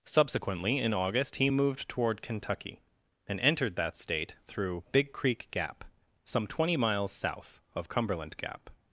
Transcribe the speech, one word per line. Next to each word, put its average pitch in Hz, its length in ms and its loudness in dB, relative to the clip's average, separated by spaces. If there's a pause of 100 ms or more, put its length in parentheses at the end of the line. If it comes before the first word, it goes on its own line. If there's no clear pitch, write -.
Subsequently, 107 720 2
in 117 140 2
August, 101 440 2
he 135 120 4
moved 139 400 2
toward 113 340 0
Kentucky, - 580 -6 (480)
and 98 120 -2
entered 123 380 2
that 82 200 -2
State - 480 -4
through 90 480 -4
Big 139 200 4
Creek - 380 -2
Gap, - 340 -6 (400)
some 110 220 0
twenty 165 300 0
miles 104 360 2
south - 480 -4 (140)
of 87 140 -4
Cumberland 90 480 -2
Gap. - 340 -10 (220)